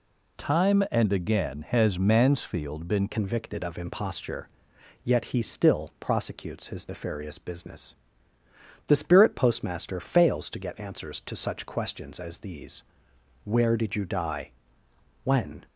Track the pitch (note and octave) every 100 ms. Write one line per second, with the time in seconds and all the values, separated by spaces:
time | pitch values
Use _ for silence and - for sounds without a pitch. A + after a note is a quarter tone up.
0 | _ _ _ - - D#3 F#3+ G3 G3 A#2
1 | G#2+ G2 F2 G#2+ D2 C#2+ D#2 B2 A2 F2+
2 | G2 A2+ C3 C#3+ - F2 D2 D#2 F2 G2+
3 | G2 - G2 A2+ - - F2+ E2 F2 -
4 | G2+ - - C#2 - _ _ _ - _
5 | B2 A#2+ - B2 A2+ - E3 E2+ D#2 _
6 | - A2+ - - E2 D2+ - F#2 - -
7 | F#2+ D2 D2+ - - F2 - - - -
8 | _ _ _ _ _ _ - - - D3
9 | - F3+ A3+ - B2 - G2 F2 - F#2
10 | - F3 E3+ D#2 - F#2+ F#2 - G2+ G2
11 | D#2 - - G#2+ - G2 - - G#2+ -
12 | D2 - E2+ - G2 D#2 D2 - _ _
13 | _ _ _ _ G#2+ A#2 A#2 A#2 A2 G#2+
14 | F#2 F#2+ E2 D2 C2+ _ _ _ _ _
15 | _ _ - C3+ E2 D#2+ -